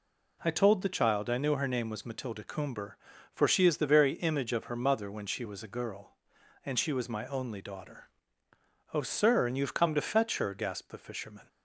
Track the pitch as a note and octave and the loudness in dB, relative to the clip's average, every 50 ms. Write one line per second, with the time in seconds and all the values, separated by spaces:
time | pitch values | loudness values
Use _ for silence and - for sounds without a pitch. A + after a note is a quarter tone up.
0 | _ _ _ _ _ _ _ _ - E3+ D#3+ - G3 G3+ G#3+ F#3 F#3+ F#3 - - | _ _ _ _ _ _ _ _ -4 -2 2 4 6 6 6 4 0 -4 0 2
1 | B2+ A2+ G#2+ G#2 G#2 A#2+ A#2+ B2+ C#3+ D3+ D3 C3+ C#3 C3 B2+ B2 A#2 A2+ G#2+ G#2 | 2 2 2 2 0 -2 -2 0 0 0 0 0 0 -2 -2 -2 -2 -4 -6 -8
2 | - A#2+ A2 - - B2+ G#2+ - G#2 - - - D3 C#3+ B2 G#2+ G2+ G2+ - _ | -8 -10 -10 -8 -8 -8 -8 -8 -10 -8 -6 -4 -4 -4 -4 -6 -6 -8 -10 _
3 | _ - - - - _ _ - D3+ C3 - - F#3 F3 D3 - D#3 C3+ D3 D3+ | _ -20 -20 -20 -20 _ _ 2 4 4 6 6 4 4 4 4 4 6 8 8
4 | D3 C3+ - - F3+ D#3+ D#3 D3 B2+ A#2 A#2+ A2 - - A#2+ A#2+ B2 C#3 C#3 A2+ | 8 6 2 0 -2 0 0 0 0 0 -2 -2 -2 -2 -4 0 2 2 2 2
5 | G#2 G2 G2+ G#2+ G#2 G2 - - A#2+ G#2 G2+ F#2+ A2+ G2+ G2+ B2 B2 A2+ G2 G2 | -2 -6 -6 -8 -6 -6 -6 -6 -6 -8 -8 -10 -10 -8 -6 -6 -6 -6 -6 -10
6 | G2+ - _ _ _ _ _ _ _ _ _ _ _ C#3+ C3 - - E3 C#3+ B2+ | -14 -18 _ _ _ _ _ _ _ _ _ _ _ -4 -4 -2 -2 0 0 -2
7 | A#2 A#2+ A#2 G#2+ A#2+ C3+ C#3 C3 C3 B2 G#2+ G2 F#2 G#2 G2 F#2+ F#2 - - - | -2 -2 -4 -4 -4 -4 -4 -4 -4 -4 -6 -8 -8 -8 -10 -10 -10 -14 -18 -20
8 | - _ _ _ _ _ _ _ _ _ _ _ _ _ _ _ _ _ - D#3 | -20 _ _ _ _ _ _ _ _ _ _ _ _ _ _ _ _ _ -4 -4
9 | C3 - - - - A3 B3 F#3+ B2+ A#2+ B2+ C3+ C#3 C3 - - E3+ D#3+ D3+ D3 | -4 -4 -2 2 4 4 6 4 2 2 2 0 -2 -2 2 2 2 4 2 0
10 | - - - A3 A3+ A3+ - - A#2+ G2+ G2 G2+ A2 G2 F#2 - - _ - G#2 | -2 2 2 2 2 2 -2 -2 -2 -2 -2 -2 -4 -4 -4 -6 -10 _ -16 -14
11 | - - G#2 - - A2 G#2 G2+ - _ _ _ | -12 -12 -10 -10 -10 -12 -14 -18 -20 _ _ _